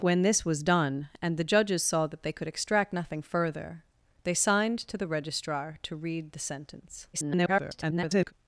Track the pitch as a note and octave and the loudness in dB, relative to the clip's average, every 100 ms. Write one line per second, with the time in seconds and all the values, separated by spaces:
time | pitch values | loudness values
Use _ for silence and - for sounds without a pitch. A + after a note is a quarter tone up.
0 | F3+ F3 F#3+ G#3+ E3+ D3+ D3+ F3+ C#3+ C#3 | 4 6 4 4 0 0 4 4 2 -2
1 | D3 - E3+ E3 E3 G#3 G#3 F3 - E3 | -8 -6 -4 -2 4 4 4 2 2 2
2 | D#3 D#3+ D#3 - D#3 - - G#3 G3 F3 | 0 -4 -8 -6 -8 -8 0 2 2 -4
3 | E3 D#3 - F3 E3+ D3+ - E3 _ _ | -4 -8 -2 0 0 -2 -10 -14 _ _
4 | _ _ F3+ E3+ - G3+ A3 A#3 - G3 | _ _ -2 2 4 4 2 -2 -6 -6
5 | F3+ D#3 D3+ - - D3 D3+ D#3 - D3+ | -2 -2 -4 -6 -4 -6 -6 -12 -12 -8
6 | E3 E3 D#3 D3+ - C#3+ D3 - - - | -6 -6 -8 -10 -8 -8 -12 -18 -18 -20
7 | - E3 D3 F3 F3 G3 - - D#3+ E3+ | -12 -6 0 2 4 2 0 -4 -2 -2
8 | F3 G3 F3 _ | 2 2 2 _